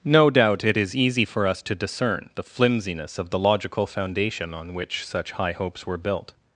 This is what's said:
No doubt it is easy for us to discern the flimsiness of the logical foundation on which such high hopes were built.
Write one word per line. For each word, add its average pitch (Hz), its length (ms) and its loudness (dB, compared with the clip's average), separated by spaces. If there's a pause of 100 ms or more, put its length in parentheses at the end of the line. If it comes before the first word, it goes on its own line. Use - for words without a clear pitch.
No 151 280 6
doubt 110 320 4
it 110 140 2
is 101 180 -2
easy 127 300 2
for 104 200 -2
us 95 160 0
to - 140 -4
discern 101 580 -4
the - 80 -8
flimsiness 101 760 -2
of 87 100 -6
the 95 80 -2
logical 101 480 2
foundation 95 640 -4
on 82 220 -10
which - 320 -8
such - 280 -6
high 90 180 -2
hopes 90 340 -6
were 90 140 -4
built. 95 340 -6 (220)